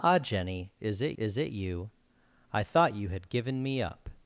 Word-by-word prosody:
'Ah 175 +2 +9
Jenny, 95 - -2
is 110 +3 -1
it 150 - 0
is 110 +3 -1
it 155 - +1
you? 95 -2 -5 0.6
I 105 - +3
thought 165 +1 +6
you 100 -1 -4
had 90 0 -7
given 130 +2 0
me 135 -1 0
up. - - -5
110 Hz, 200 wpm, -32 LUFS, 95-135 Hz, 0.6 s, Ah